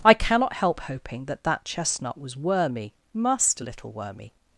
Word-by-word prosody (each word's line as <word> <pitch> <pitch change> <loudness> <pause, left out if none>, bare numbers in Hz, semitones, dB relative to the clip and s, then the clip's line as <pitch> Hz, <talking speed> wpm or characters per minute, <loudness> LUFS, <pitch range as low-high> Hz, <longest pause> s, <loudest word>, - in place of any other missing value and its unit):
I 220 +1 +12
cannot 230 +3 +2
help 180 -5 0
hoping 130 -1 -10
that 145 0 -8
that 160 -1 0
chestnut 170 -1 -2
was 130 -3 -11
wormy 140 - -1 0.2
must 245 +3 +3
a - - -8
little - - -12
wormy. - - -12
165 Hz, 170 wpm, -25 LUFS, 135-220 Hz, 0.2 s, I